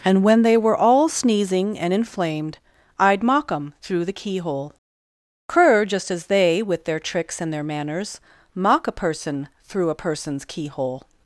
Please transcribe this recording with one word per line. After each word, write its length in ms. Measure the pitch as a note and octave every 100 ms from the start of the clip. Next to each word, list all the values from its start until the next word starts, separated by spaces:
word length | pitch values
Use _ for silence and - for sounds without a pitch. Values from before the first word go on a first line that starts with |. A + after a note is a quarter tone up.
And 200 | F#3+ F#3+
when 180 | G3+ A3+
they 160 | A3+ A3+
were 180 | A3
all 340 | - A3 C4 D#4
sneezing 680 | - B3 G#3 G3 F#3 G3+ G#3+
and 160 | E3+
inflamed, 640 | G3 A3+ - E3+ D#3 D#3 - _ _ _ -
I'd 240 | G3 G3
mock 280 | A#3 C#4 -
'em 220 | D3+ D3 _
through 240 | - F3+
the 80 | E3+
keyhole. 600 | G3 G#3+ F#3 E3 C#3 D3 _ _ _ _ _ _ _ -
cur 380 | E4+ E4+ G#3+
Just 240 | G#3+ G3 -
as 160 | F3
they, 380 | - G3 F3 E3+
with 220 | G#3+ E3
their 140 | - D#3
tricks 400 | - F3+ E3 -
and 120 | E3
their 100 | D3+
manners, 560 | D3 D3+ D3 D#3+ G#3 - _ _ _
mock 320 | F#3 G3 D4 B3
a 40 |
person 560 | - F3+ D#3 D#3+ C#3+ C#3+ _ _
through 220 | G3 E3+
a 60 |
person's 500 | D3+ F3+ D3+ D#3 C#3
keyhole! 580 | - - D3 C#3 C3 C3 _ _